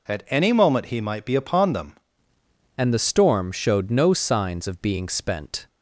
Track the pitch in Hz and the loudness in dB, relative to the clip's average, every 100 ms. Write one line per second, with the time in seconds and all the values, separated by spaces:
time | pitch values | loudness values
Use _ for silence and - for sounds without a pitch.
0 | - 104 - 139 196 233 185 127 - 120 | -6 -8 -2 0 2 4 4 4 -2 -4
1 | 107 107 113 135 135 175 196 101 73 - | -4 -6 -2 -2 0 2 2 0 -6 -18
2 | _ _ _ _ _ _ _ - 123 113 | _ _ _ _ _ _ _ -2 0 0
3 | - - 190 104 92 - - 101 98 120 | 0 4 4 2 -2 -4 0 0 0 2
4 | 170 185 - 113 92 87 98 90 104 92 | 2 2 0 -2 -2 -4 -8 -6 -4 -4
5 | 92 - - 85 71 - - _ | -4 -6 -6 -8 -8 -14 -14 _